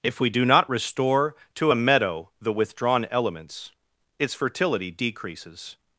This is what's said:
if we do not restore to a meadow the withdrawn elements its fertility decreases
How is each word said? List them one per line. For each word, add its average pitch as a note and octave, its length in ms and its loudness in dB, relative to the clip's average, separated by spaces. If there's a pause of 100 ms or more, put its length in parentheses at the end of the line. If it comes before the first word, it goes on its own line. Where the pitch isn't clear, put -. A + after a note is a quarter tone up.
if - 160 -4
we B2 120 2
do B2 160 2
not C#3 240 6
restore C3+ 680 0 (220)
to D#3 160 2
a C3 60 6
meadow A2+ 540 2 (120)
the A2 100 -2
withdrawn A2+ 540 0
elements F#2 680 -6 (480)
its C#3 140 -2
fertility B2 580 -2
decreases F2 880 -10 (220)